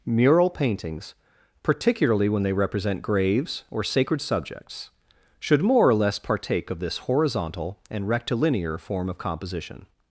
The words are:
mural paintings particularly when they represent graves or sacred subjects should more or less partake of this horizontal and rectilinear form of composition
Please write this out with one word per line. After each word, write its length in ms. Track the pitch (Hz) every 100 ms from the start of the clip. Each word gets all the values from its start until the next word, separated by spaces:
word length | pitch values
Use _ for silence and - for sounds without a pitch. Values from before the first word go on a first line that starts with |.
mural 440 | - 117 123 170 180
paintings 640 | 180 135 98 82 78 - - _ _ _ _
particularly 640 | - 147 - 233 131 107 101
when 160 | 104
they 100 | 98
represent 480 | 98 98 101 101 95
graves 640 | - 101 95 110 170 - _
or 140 | 117
sacred 380 | 101 139 131 151
subjects 680 | - 98 - - - - - _ _ _ _ _
should 220 | - 143
more 260 | 202 254 160
or 60 |
less 260 | 107 104 -
partake 500 | - 110 - 92 -
of 100 | 85
this 200 | 85 -
horizontal 800 | - 131 156 113 80 87 82 - _
and 180 | 107 98
rectilinear 680 | 117 - 117 160 117 82 78
form 320 | - 95 92
of 80 | 87
composition 680 | 95 80 90 90 - - - _ _